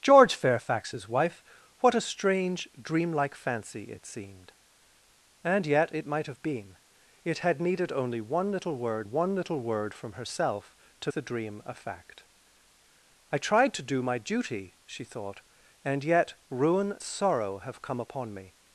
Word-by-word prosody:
George 275 -2 +11
Fairfax's - - 0
wife! - - +1 0.4
What 250 -2 +8
a 230 - +3
strange 185 -4 0
dreamlike 160 -3 0
fancy 120 -5 -5
it - - -14
seemed! 95 -2 -13 0.9
And 185 +1 +2
yet 150 +3 +4
it 155 -1 -4
might 150 +1 -1
have 140 -5 -11
been; 110 - -6 0.5
it 165 -2 -2
had 175 0 +2
needed 180 0 0
only 125 -3 -2
one 165 - -1
little 175 -6 -3
word 110 -3 -3
one 160 - 0
little 175 -6 -2
word 105 -2 -2
from - - -12
herself 100 -3 -3 0.2
to - - -2
the - - -4
dream 110 -3 -7
a - - -9
fact. - - -13 1.1
"I - - +1
tried 225 - +5
to - - -3
do 130 -1 -1
my 125 0 0
duty," 125 - -4
she - - -10
thought, 100 +1 -11 0.4
"and 140 0 -1
yet 170 +3 +3
ruin 175 +10 +2
sorrow 110 - 0
have 130 +4 -12
come 130 -3 -4
upon 120 -2 -8
me." 95 -1 -15
145 Hz, 155 wpm, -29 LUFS, 115-180 Hz, 1.1 s, George